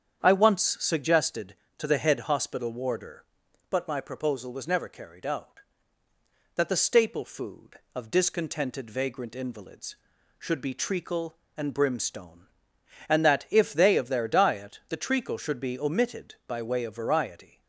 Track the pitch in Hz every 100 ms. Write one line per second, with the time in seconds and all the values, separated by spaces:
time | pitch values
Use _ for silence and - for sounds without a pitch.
0 | _ _ 180 190 214 196 - - - 156
1 | 135 165 - 117 98 - _ _ 143 143
2 | 156 131 - 139 - 135 120 117 127 113
3 | 92 - _ _ _ _ _ 185 - 143
4 | - 131 151 135 123 123 123 180 113 -
5 | 92 87 131 143 - - _ _ _ _
6 | _ _ _ _ _ - 170 180 - 240
7 | 226 160 123 - 113 90 92 - _ 127
8 | 113 180 180 - 156 - 131 139 113 117
9 | 135 123 120 127 131 110 90 87 - -
10 | _ _ _ _ - 151 135 127 - 185
11 | - 175 165 _ _ - 147 127 139 123
12 | - - 87 85 _ _ _ _ _ -
13 | - 156 160 143 - 214 202 147 196 170
14 | 123 127 113 175 196 107 101 - _ 160
15 | - 262 - 113 - 131 127 127 147 180
16 | 240 92 - - - 120 113 123 117 110
17 | 113 156 117 87 87 _